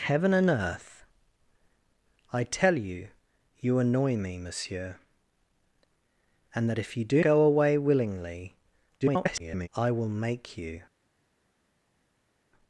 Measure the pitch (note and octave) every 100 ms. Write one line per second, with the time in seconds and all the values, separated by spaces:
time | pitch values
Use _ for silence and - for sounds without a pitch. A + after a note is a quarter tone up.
0 | - D3 F#3+ F#3 F#3 C3 F2+ - - -
1 | - _ _ _ _ _ _ _ _ _
2 | _ _ _ B2 A#2+ - F#3+ D#3+ G2 F2+
3 | F#2 _ _ _ _ _ B2 B2+ B2 B2+
4 | C3+ A#2 F#2+ F2+ F2 - - F#2 F#2 F2+
5 | _ _ _ _ _ _ _ _ _ _
6 | _ _ _ _ _ A#2 A2+ A2 G#2 A#2
7 | A2 C#3 D3+ D3+ D3+ D3 D3 D3 C#3+ C#3
8 | A2 F#2 E2+ F2 F#2 _ _ _ _ _
9 | C3 C#3 - - E2+ F#2 F2 - A#2+ A#2+
10 | A2+ G#2 A2+ B2 - - E2 E2 - _
11 | _ _ _ _ _ _ _ _ _ _
12 | _ _ _ _ _ _